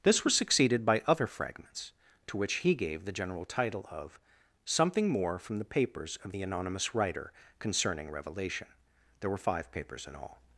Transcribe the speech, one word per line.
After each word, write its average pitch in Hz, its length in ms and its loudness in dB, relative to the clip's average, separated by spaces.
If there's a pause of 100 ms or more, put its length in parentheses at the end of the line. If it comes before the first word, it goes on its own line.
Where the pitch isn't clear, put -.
This 208 200 6
was 285 120 4
succeeded 123 480 4
by 110 220 4
other 147 220 4
fragments, - 640 -10 (340)
to - 120 -6
which 101 280 0
he 180 80 6
gave 82 320 -2
the 101 60 -6
general 92 340 -4
title 110 460 0
of 76 280 -10 (460)
Something 185 440 2
More 92 280 2
from 104 220 -4
the 107 60 -4
Papers 80 580 -2
of 92 100 -10
the 98 120 -4
Anonymous 92 520 -2
Writer 92 380 0 (260)
concerning 85 500 -2
Revelation." 78 600 -6 (500)
There 98 120 -2
were 98 60 -2
five 87 360 -2
papers 73 340 -8
in 69 80 -14
all. - 260 -14 (160)